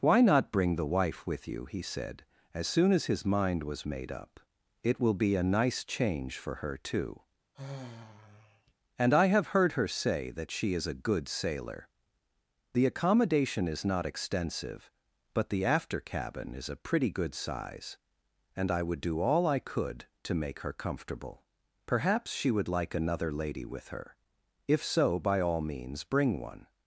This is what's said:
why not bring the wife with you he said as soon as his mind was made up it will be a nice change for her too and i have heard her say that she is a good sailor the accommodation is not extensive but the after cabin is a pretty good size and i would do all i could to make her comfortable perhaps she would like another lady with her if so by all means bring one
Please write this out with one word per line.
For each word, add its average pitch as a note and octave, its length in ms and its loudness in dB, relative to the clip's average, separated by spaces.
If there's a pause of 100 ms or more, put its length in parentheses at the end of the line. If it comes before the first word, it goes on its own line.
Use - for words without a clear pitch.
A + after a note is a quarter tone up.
why E3+ 180 6
not E3+ 320 6
bring F2+ 260 4
the D#2+ 80 0
wife E2+ 420 0
with D2+ 200 -4
you A#1 200 -6
he F2+ 160 -6
said - 420 -8 (300)
as E2+ 120 -2
soon F#3 280 4
as F3 140 2
his G2 200 0
mind F#2 380 2
was D2 200 -6
made C2+ 280 -6
up - 280 -12 (440)
it A#2+ 160 0
will A2+ 120 4
be G2+ 220 2
a F2+ 80 4
nice G#2+ 400 2
change D2 560 -2
for C2+ 180 -6
her C#2+ 200 -6
too C2+ 460 -6 (1700)
and B2 160 6
i F3+ 140 8
have G3 260 2
heard F#3 200 4
her G#2+ 140 2
say C#2 440 -2
that D#2 180 -6
she G2 240 -2
is E2+ 140 -2
a C2+ 180 -8
good F2+ 220 2
sailor A#1+ 600 -6 (840)
the B2+ 140 4
accommodation D3+ 800 2
is D#2 180 -4
not F#2 200 0
extensive D2+ 840 -6 (460)
but A2 140 0
the F#2+ 140 0
after A#2+ 360 0
cabin B1 560 -6
is C2+ 140 -10
a C#2+ 140 -10
pretty C#3 280 0
good E2 240 -4
size G#1+ 640 -8 (580)
and F#2+ 160 0
i F2 100 0
would E2+ 180 -2
do E2 200 -2
all D3 260 2
i C#3+ 140 2
could B1 460 -6 (180)
to - 100 -2
make D2 260 -2
her C#2+ 140 -6
comfortable C2+ 720 -8 (400)
perhaps E3+ 460 0
she - 180 -2
would G#2 180 2
like F2 280 -2
another E2 360 0
lady D2 340 -4
with A#1+ 240 -10
her - 260 -10 (520)
if D3 160 2
so G2 360 2
by G2 200 2
all E2+ 220 2
means C#2 420 -6
bring C3 360 0
one G1+ 260 -12 (200)